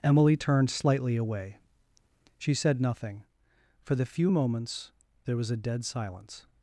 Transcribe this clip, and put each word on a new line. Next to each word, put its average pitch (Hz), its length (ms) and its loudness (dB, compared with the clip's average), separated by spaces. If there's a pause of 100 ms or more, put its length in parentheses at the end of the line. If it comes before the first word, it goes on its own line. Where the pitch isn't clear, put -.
Emily 151 320 6
turned 135 340 2
slightly 131 460 0
away. 104 420 -6 (800)
She - 160 -2
said 135 280 0
nothing. 110 420 -4 (600)
For 143 120 -2
the 127 100 0
few 170 260 0
moments 120 640 -2 (340)
there 123 120 -2
was 117 140 -4
a 120 60 -2
dead 117 280 -6
silence. 101 600 -10 (180)